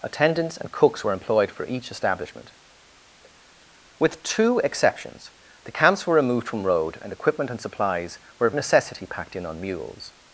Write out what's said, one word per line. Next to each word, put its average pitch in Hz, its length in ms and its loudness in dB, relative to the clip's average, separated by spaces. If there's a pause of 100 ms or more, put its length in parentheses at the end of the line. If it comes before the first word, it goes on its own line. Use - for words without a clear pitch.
Attendants 160 540 0
and - 140 -10
cooks - 340 4
were 101 80 0
employed 101 400 2
for - 140 -8
each 123 240 -8
establishment. 95 640 -4 (1500)
With - 240 0
two 226 420 2
exceptions, - 680 -2 (360)
the 123 60 -14
camps 180 340 4
were 165 100 4
removed 123 320 2
from 104 160 -4
road, 82 380 2
and - 100 -12
equipment 139 380 -2
and 120 100 -8
supplies 90 580 -4 (200)
were 120 80 4
of 110 80 2
necessity 139 520 0
packed - 300 -10
in 90 80 -6
on 80 160 -8
mules. 85 540 -8 (200)